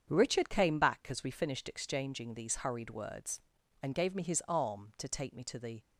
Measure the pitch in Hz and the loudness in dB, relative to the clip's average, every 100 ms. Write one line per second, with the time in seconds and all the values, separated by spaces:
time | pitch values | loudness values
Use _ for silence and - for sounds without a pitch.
0 | - 156 262 - - - 180 151 147 113 | 2 4 6 6 2 4 4 6 4 4
1 | - 131 135 - 156 131 - - - 143 | -6 -4 -4 -2 -2 -2 -6 -8 -2 -2
2 | 139 131 117 113 113 - 135 120 113 113 | -2 -6 -8 -8 -6 -2 -2 -2 -6 -8
3 | 104 104 - - _ _ _ _ 135 135 | -8 -8 -8 -10 _ _ _ _ -4 0
4 | 185 190 175 160 - 170 120 101 104 - | 0 0 -2 -2 2 0 2 -4 -10 -10
5 | 139 - 135 - 127 123 117 113 _ | -6 -4 -6 -6 -8 -6 -8 -8 _